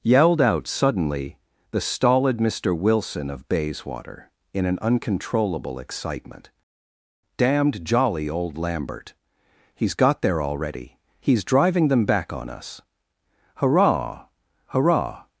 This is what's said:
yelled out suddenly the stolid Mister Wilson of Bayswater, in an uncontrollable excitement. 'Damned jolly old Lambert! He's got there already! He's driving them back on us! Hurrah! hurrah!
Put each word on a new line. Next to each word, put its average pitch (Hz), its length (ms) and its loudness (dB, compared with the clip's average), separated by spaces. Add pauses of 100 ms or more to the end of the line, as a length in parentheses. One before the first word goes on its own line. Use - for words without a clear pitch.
yelled 147 380 4
out 95 260 2
suddenly 73 680 -2 (340)
the 104 100 -2
stolid 127 600 2
Mister 110 340 0
Wilson 92 540 0
of 67 180 -10
Bayswater, 71 800 -6 (240)
in 95 120 0
an 92 160 2
uncontrollable 95 1000 -2
excitement. - 720 -10 (880)
'Damned 127 480 0
jolly 95 440 0
old 82 280 -4
Lambert! 78 560 -6 (600)
He's - 200 -2
got 135 280 2
there 87 200 0
already! 71 560 -6 (220)
He's 113 260 2
driving 165 420 4
them 127 180 4
back 98 280 0
on 60 160 -8
us! - 320 -14 (760)
Hurrah! 131 680 2 (420)
hurrah! 131 560 0 (160)